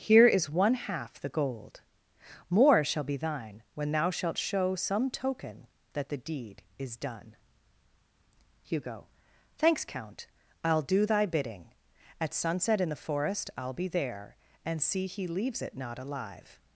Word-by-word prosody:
Here 220 +2 +10
is 190 -10 +5
one 190 +9 +4
half 175 - -5
the 140 - -4
gold; 135 -8 -4 0.7
more 235 - +8
shall 150 +1 0
be 145 0 -3
thine 135 -9 -5
when 150 0 -2
thou 155 +3 +3
shalt 175 -2 -2
show 190 -2 +1
some 205 +7 0
token 265 +1 -5 0.3
that 145 -1 -4
the 145 - -3
deed 125 -7 -8 0.2
is 130 -4 -6
done. 115 -4 -8 1.3
Hugo. - - -5 0.5
Thanks, 325 0 +4
Count; - - -10 0.4
I'll 160 -1 +3
do 190 +8 +3
thy 210 -1 +3
bidding. 125 - -3 0.5
At 160 -2 -2
sunset 185 +5 +2
in 180 - +1
the 150 - -3
forest, 150 +7 -2
I'll 130 +1 -5
be 180 +8 -3
there, 125 - -4 0.3
and 165 -1 -3
see 190 +5 +2
he 190 0 -5
leaves 205 +9 -2
it - - -7
not 130 -2 -7
alive. 130 - -9
160 Hz, 155 wpm, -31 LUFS, 135-190 Hz, 1.3 s, Here